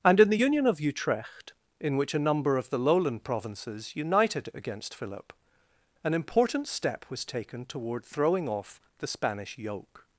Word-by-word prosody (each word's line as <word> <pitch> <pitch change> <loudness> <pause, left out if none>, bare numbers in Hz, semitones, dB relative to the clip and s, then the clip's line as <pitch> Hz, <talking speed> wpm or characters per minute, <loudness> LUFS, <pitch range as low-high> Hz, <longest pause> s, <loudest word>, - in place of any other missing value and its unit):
And 185 +2 +8
in 215 -1 +11
the 215 - +5
Union 275 +5 +4
of 230 -10 +4
Utrecht, 150 -2 -3 0.3
in 145 -3 0
which 140 +2 0
a 150 - +2
number 145 -2 +3
of 130 - -4
the - - 0
Lowland 145 - +3
provinces 110 -2 -6
united 195 +8 +2
against - - -8
Philip, - - -11 0.7
an 160 -1 +1
important 240 - +2
step - - -3
was - - -5
taken 125 0 -7
toward 120 -4 -6
throwing 160 +3 +1
off 105 -2 -6 0.2
the - - -6
Spanish 100 -2 -4
yoke. 105 -4 -10
150 Hz, 165 wpm, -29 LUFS, 120-185 Hz, 0.7 s, in